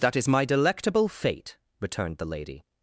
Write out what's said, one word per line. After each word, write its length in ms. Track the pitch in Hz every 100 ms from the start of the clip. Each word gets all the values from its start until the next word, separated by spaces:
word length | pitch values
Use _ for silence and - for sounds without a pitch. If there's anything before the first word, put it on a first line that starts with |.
"That 140 | 123
is 120 | 131 131
my 180 | 135
delectable 640 | 135 139 156 190 220 220 220
fate," 500 | - 139 69 - - _ _
returned 380 | 98 - 87 80
the 60 |
lady. 380 | 80 78 73 69 _ _